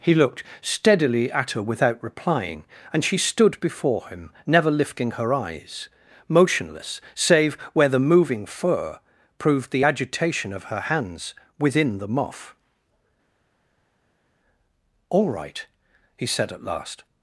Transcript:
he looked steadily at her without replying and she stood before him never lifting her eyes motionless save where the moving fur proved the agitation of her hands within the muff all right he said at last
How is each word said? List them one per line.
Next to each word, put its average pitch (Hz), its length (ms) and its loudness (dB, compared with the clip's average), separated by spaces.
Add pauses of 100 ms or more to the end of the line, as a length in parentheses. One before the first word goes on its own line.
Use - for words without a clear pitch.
he 170 140 4
looked 151 280 2 (180)
steadily 131 680 2
at 135 200 -2
her 113 100 -4
without 117 400 2
replying 92 640 -4 (260)
and 156 140 0
she 190 120 0
stood - 420 2
before 135 500 -2
him 87 220 -14 (160)
never 156 240 4
lifting 143 420 -2
her 120 220 -2
eyes 85 540 -8 (400)
motionless 160 720 0 (160)
save 156 380 4 (180)
where 147 160 6
the 131 100 2
moving 135 480 2
fur 82 540 -4 (380)
proved 143 340 0
the 143 120 2
agitation 143 680 -2
of 95 120 -12
her 104 160 -6
hands 95 520 -6 (260)
within 143 380 2
the 101 120 -8
muff - 460 -6 (2500)
all 185 220 2
right 78 360 -10 (500)
he 127 100 -6
said 107 260 -2
at 80 100 -16
last 82 400 -8 (200)